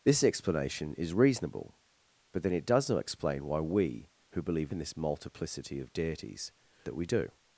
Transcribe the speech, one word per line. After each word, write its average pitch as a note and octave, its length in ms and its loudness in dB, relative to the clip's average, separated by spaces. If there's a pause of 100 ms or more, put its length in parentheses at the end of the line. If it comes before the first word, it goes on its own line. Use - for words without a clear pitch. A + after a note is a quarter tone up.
This C#3+ 200 6
explanation D2+ 720 0
is E2 180 -4
reasonable, F#2 640 2 (540)
but F2+ 100 -4
then F2+ 120 2
it D#2+ 120 0
does C3+ 240 4
not G#2 100 2
explain C#2+ 460 -2
why D2 140 0
we, D#2+ 500 0 (220)
who F2+ 100 -4
believe D#2+ 320 -2
in F#2+ 80 -4
this - 180 -8
multiplicity - 840 -6
of B1+ 140 -10
deities D#2 580 -6 (320)
that - 120 -8
we F2 100 -4
do. F2+ 260 0 (280)